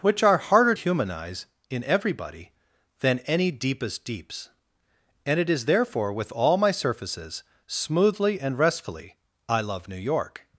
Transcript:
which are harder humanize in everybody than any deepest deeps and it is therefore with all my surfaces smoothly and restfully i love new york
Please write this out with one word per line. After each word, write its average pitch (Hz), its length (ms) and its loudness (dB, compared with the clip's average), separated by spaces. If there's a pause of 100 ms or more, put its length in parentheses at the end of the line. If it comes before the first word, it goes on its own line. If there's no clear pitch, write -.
which - 220 2
are 196 160 6
harder 233 340 4
humanize 92 720 -2 (240)
in 123 140 -6
everybody 90 640 -4 (500)
than 127 200 2
any 175 320 0
deepest 131 520 -4
deeps - 460 -10 (720)
and 151 140 0
it 170 100 0
is 127 180 0
therefore 147 460 0
with 107 220 -6
all 135 240 4
my 202 140 4
surfaces 92 720 -6 (240)
smoothly 202 720 0
and 135 180 -2
restfully 90 580 -2 (300)
i 113 140 2
love 101 260 -6
new 92 160 -10
york 127 440 -4 (120)